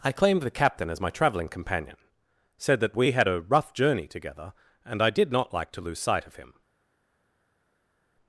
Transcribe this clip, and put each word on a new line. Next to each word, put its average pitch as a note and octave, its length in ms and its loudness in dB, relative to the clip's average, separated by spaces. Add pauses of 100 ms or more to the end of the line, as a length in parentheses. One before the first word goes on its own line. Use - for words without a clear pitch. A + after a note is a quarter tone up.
I C#3+ 80 0
claimed F#3+ 300 4
the B2 100 -4
captain - 380 2
as E2 100 -4
my F#2 120 -2
travelling G2+ 360 0
companion, E2 480 -6 (600)
said C3+ 220 2
that G#2+ 160 0
we B2+ 160 4
had A#2+ 180 4
a F2+ 140 2
rough A#2+ 320 0
journey B2 340 0
together, D#2+ 460 -12 (320)
and G#2+ 160 -6
I A2+ 80 4
did D3 200 2
not B2+ 240 -2
like E2 200 -6
to - 80 -12
lose E2+ 200 -8
sight G2 260 -2
of - 120 -20
him. B1+ 200 -20 (1700)